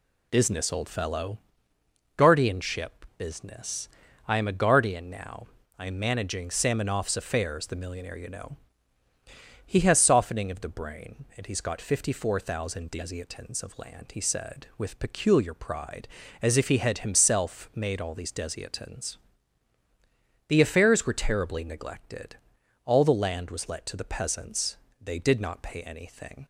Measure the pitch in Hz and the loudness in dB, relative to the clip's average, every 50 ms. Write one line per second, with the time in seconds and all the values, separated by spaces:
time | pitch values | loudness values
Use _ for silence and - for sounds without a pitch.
0 | _ _ _ _ _ _ - 120 120 - 98 78 - - 85 90 - - - - | _ _ _ _ _ _ 4 4 4 4 0 -2 -2 -2 -2 -4 -6 -4 -4 -4
1 | 82 80 82 80 82 98 104 - _ _ _ _ _ _ _ _ _ _ _ _ | -2 -2 -2 -4 -4 -6 -8 -10 _ _ _ _ _ _ _ _ _ _ _ _
2 | _ _ _ - 143 160 170 147 131 110 90 92 - - - - 80 - _ _ | _ _ _ 6 8 8 8 8 4 2 0 -2 -4 -4 -4 -6 -6 -8 _ _
3 | - - _ _ - 82 78 - - - - - - - - - - - _ _ | -20 -20 _ _ -8 -8 -8 -10 -12 -14 -14 -12 -10 -8 -8 -8 -10 -12 _ _
4 | _ _ _ _ _ - 113 110 107 104 98 95 107 107 127 139 120 104 90 85 | _ _ _ _ _ -2 0 0 0 0 0 2 4 6 6 6 6 2 -4 -6
5 | 87 90 92 - - - - - - - _ _ _ _ _ - 92 95 95 92 | -8 -12 -12 -12 -12 -12 -14 -14 -16 -18 _ _ _ _ _ -10 -8 -6 -4 -2
6 | 104 117 123 120 104 90 - 95 87 87 - - - 127 117 110 107 98 101 98 | 0 0 0 0 -2 -4 -6 -8 -6 -4 -2 0 2 2 2 2 0 0 0 -2
7 | 95 - - - - - - 120 98 82 73 78 - - - 90 90 90 90 92 | -2 -2 -4 -4 -2 -2 -2 0 0 -2 -4 -8 -8 -8 -8 -8 -8 -8 -8 -10
8 | 90 92 87 87 87 92 92 92 95 - 143 _ _ _ _ _ _ _ _ _ | -10 -10 -10 -10 -10 -10 -10 -12 -12 -12 -14 _ _ _ _ _ _ _ _ _
9 | _ _ _ _ _ - - - - - - - - - - 185 165 185 160 - | _ _ _ _ _ -20 -20 -20 -20 -20 -20 -20 -12 2 2 6 6 8 6 8
10 | - - 139 123 113 - 123 110 101 92 92 92 - 82 85 - 80 76 76 78 | 8 8 8 6 6 2 -4 -4 -4 -4 -6 -8 -8 -10 -8 -8 -10 -10 -10 -12
11 | - - - - 139 - - - 98 - 101 - - 85 85 - - - 143 - | -14 -14 -14 -16 -18 -16 -16 -14 -10 -8 -8 -6 -4 -4 -6 -6 0 -2 -2 0
12 | - 151 131 - - 110 104 95 - - 85 80 85 85 - - 85 80 - 82 | 0 -4 -4 -2 0 0 0 0 -2 -2 -4 -4 -4 -6 -6 -8 -8 -8 -8 -8
13 | 82 87 90 87 - _ - - - - - - - 95 - - - - - - | -8 -6 -8 -10 -10 _ -14 -16 -14 -8 -8 -8 -8 -8 -12 -14 -14 -14 -14 -16
14 | - - - 101 - - - 90 - - - - - - - - 107 - - _ | -18 -10 -8 -4 -2 0 -2 -2 -4 -8 -12 -14 -16 -18 -8 -6 -6 -6 -4 _
15 | - - - - - 214 202 147 98 85 80 _ - - 78 76 73 - - - | -8 -8 -6 0 4 6 6 6 6 2 -6 _ -8 -8 -6 -6 -6 -10 -10 -12
16 | - - - - - - - - - 120 120 135 - - 139 120 98 123 107 - | -14 -16 -18 -20 -20 -20 -8 0 2 4 4 4 4 4 2 4 4 0 0 0
17 | - 110 92 - - - 117 101 90 82 - - - - _ 113 107 101 98 92 | -4 0 4 6 6 6 4 2 0 -2 -6 -14 -20 -10 _ -4 -2 -2 -2 -2
18 | 90 82 80 104 107 - _ - 82 80 - - - - - - - - - - | -4 -6 -6 -8 -10 -8 _ -6 -6 -6 -8 -10 -10 -10 -10 -12 -12 -14 -14 -10
19 | - - - _ _ _ _ _ _ _ _ _ _ _ _ _ _ _ _ _ | -10 -12 -12 _ _ _ _ _ _ _ _ _ _ _ _ _ _ _ _ _
20 | _ _ _ _ _ _ _ _ _ _ 151 156 147 - - 185 196 220 226 - | _ _ _ _ _ _ _ _ _ _ 6 6 6 6 6 6 6 8 6 4
21 | - - 113 - - - 110 101 90 85 85 82 82 82 80 - - - - - | 2 0 -2 2 2 2 2 2 0 0 -2 -6 -6 -6 -8 -8 -10 -10 -12 -12
22 | _ _ - - - - - - _ _ _ _ _ _ _ _ _ 123 123 131 | _ _ -12 -12 -12 -14 -18 -20 _ _ _ _ _ _ _ _ _ 4 6 6
23 | 147 156 131 101 101 95 92 87 87 85 85 85 - - 85 - _ - - 95 | 6 6 4 4 2 -2 -2 -4 -6 -8 -8 -8 -8 -8 -8 -8 _ -10 -8 -8
24 | 92 - - - 87 82 - - - - - - - - - _ _ _ _ _ | -8 -8 -4 -4 -2 -2 -4 -4 -8 -8 -4 -4 -4 -4 -6 _ _ _ _ _
25 | - 95 85 82 - 135 135 107 101 82 87 - - - - 87 85 80 82 80 | -8 -6 -6 0 4 2 2 4 0 -6 -6 -8 -12 -10 -10 -10 -10 -10 -12 -12
26 | 87 - - - - - - - 139 | -14 -16 -14 -16 -16 -16 -14 -16 -16